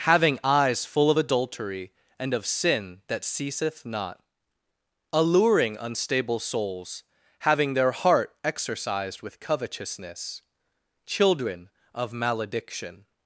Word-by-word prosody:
Having 165 -4 +6
eyes 135 -2 +4
full 150 +1 +4
of 155 - +3
adultery 100 -10 -1 0.3
and 130 -1 -2
of 110 -5 -2
sin 95 - +1
that - - -4
ceaseth 145 +1 -3
not: 110 -3 -6 0.9
alluring 165 - +4
unstable 115 0 -1
souls: 95 -5 -5 0.4
having 150 -2 +3
their 130 -1 +3
heart - - +3
exercised 100 -1 -3
with - - -13
covetousness: - - -5 0.6
children 125 - +1 0.2
of 120 0 -5
malediction. 115 -2 -4
125 Hz, 105 wpm, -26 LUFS, 110-150 Hz, 0.9 s, Having